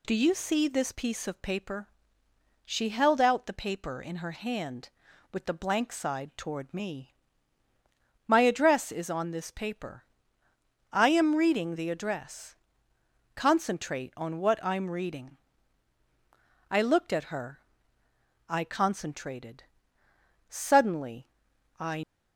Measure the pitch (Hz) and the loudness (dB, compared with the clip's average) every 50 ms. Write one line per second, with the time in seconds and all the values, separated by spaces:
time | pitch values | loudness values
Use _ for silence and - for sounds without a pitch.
0 | _ - 226 214 247 330 381 - - - 330 302 302 294 254 262 254 - - - | _ 0 0 4 4 2 2 2 -2 0 0 2 2 2 2 0 -2 -2 -4 -6
1 | - 240 220 - - 208 180 _ - 202 190 190 _ - 196 202 202 _ _ _ | -4 -4 -4 -4 -6 -8 -8 _ -6 -4 -4 -4 _ -8 -10 -10 -10 _ _ _
2 | _ _ _ _ _ _ _ _ _ _ _ _ _ - - - 226 220 214 226 | _ _ _ _ _ _ _ _ _ _ _ _ _ -8 -4 -4 -2 -2 0 4
3 | 277 302 311 262 254 247 254 233 _ - 190 - - 202 196 - - 156 127 131 | 4 4 6 6 6 4 4 2 _ -8 -12 -8 -6 -6 -6 -6 -6 -10 -10 -8
4 | - 151 170 175 165 170 165 - 208 240 247 220 165 139 123 123 - - _ _ | -8 -8 -8 -8 -8 -8 -10 -8 -6 -6 -4 -4 -4 -6 -8 -10 -14 -16 _ _
5 | _ _ - _ _ _ - 185 _ - 170 160 - 190 196 220 240 - - - | _ _ -20 _ _ _ -10 -6 _ -4 -6 -4 -2 -2 0 -2 -2 -4 -8 -6
6 | - 151 139 135 139 151 _ - - 160 151 143 135 - - 185 208 190 151 135 | -4 -4 -4 -4 -8 -10 _ -10 -8 -6 -6 -6 -8 -8 -8 -8 -8 -6 -8 -10
7 | 131 _ _ _ _ _ _ _ _ _ _ _ _ _ _ _ _ _ _ _ | -12 _ _ _ _ _ _ _ _ _ _ _ _ _ _ _ _ _ _ _
8 | _ _ _ _ _ - 220 226 247 247 240 247 285 320 294 262 - - - 170 | _ _ _ _ _ 4 6 8 8 6 4 6 6 6 6 4 2 -6 -6 -6
9 | 170 - 165 165 165 170 165 165 160 - _ - 214 214 214 _ - - - 127 | -4 -4 -2 -2 -2 -4 -4 -6 -8 -10 _ -8 -8 -8 -8 _ -14 -16 -16 -18
10 | _ _ _ _ _ _ _ _ _ _ _ _ _ _ _ _ _ _ - 190 | _ _ _ _ _ _ _ _ _ _ _ _ _ _ _ _ _ _ 2 4
11 | 220 269 320 339 311 302 302 311 330 330 302 214 165 170 170 165 165 170 170 165 | 6 6 6 6 4 4 4 4 4 4 4 2 0 -4 -4 -4 -4 -6 -6 -4
12 | 208 214 202 156 139 - - - - - - _ _ _ _ _ _ _ _ _ | -4 -6 -6 -6 -8 -14 -18 -18 -18 -20 -20 _ _ _ _ _ _ _ _ _
13 | _ _ _ _ _ _ _ - - 277 320 320 - - 185 165 - - 160 131 | _ _ _ _ _ _ _ 0 4 4 4 4 2 -4 -6 -6 -6 -6 -6 -6
14 | 131 - _ - 160 165 160 165 185 208 220 - - 185 190 190 190 180 170 175 | -6 -10 _ -8 -6 -6 -6 0 2 2 2 2 0 -4 -2 -2 -4 -6 -6 -6
15 | 185 175 156 147 156 135 135 _ _ _ _ _ _ _ _ _ _ _ _ _ | -6 -6 -8 -10 -14 -16 -20 _ _ _ _ _ _ _ _ _ _ _ _ _
16 | _ _ _ _ _ _ _ _ _ _ _ _ _ _ 190 202 226 240 302 349 | _ _ _ _ _ _ _ _ _ _ _ _ _ _ 0 2 4 4 4 2
17 | - - 190 160 - - 165 139 120 127 139 _ _ _ _ _ _ _ _ _ | 2 0 -2 -2 -2 -4 -8 -8 -8 -10 -14 _ _ _ _ _ _ _ _ _
18 | _ _ _ _ _ _ _ _ _ - 170 165 165 _ - - 196 196 202 - | _ _ _ _ _ _ _ _ _ -4 -4 -4 -4 _ 0 0 0 0 0 -2
19 | - 151 147 - - 147 131 123 123 113 123 - - _ _ _ _ _ _ _ | -8 -10 -10 -8 -10 -10 -10 -10 -14 -16 -18 -20 -20 _ _ _ _ _ _ _
20 | _ _ _ _ _ _ _ _ _ _ - - - - 277 277 247 208 175 151 | _ _ _ _ _ _ _ _ _ _ -12 -10 2 6 6 6 6 6 -2 -4
21 | 139 120 117 143 - _ _ _ _ _ _ _ _ _ _ _ 160 165 160 156 | -6 -8 -12 -14 -18 _ _ _ _ _ _ _ _ _ _ _ -6 -6 -6 -6
22 | 156 _ _ _ _ _ _ | -8 _ _ _ _ _ _